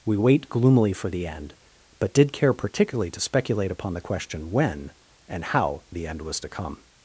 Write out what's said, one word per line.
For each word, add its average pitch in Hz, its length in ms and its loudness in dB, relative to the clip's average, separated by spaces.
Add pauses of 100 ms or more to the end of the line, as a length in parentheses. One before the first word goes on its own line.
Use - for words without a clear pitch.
We 107 120 2
wait 131 320 4
gloomily 120 440 6
for 95 160 -4
the 87 180 -4
end, 76 260 -12 (440)
but - 160 -2
did 143 180 6
care 135 220 2
particularly - 580 -2
to - 80 -14
speculate 107 520 -2
upon 90 220 -6
the 85 80 -6
question 85 520 -6
when 90 400 -2 (360)
and 85 160 -8
how 76 400 -2 (100)
the 85 140 -8
end 80 160 -8
was 78 180 -8
to 73 80 -10
come. 76 320 -10 (240)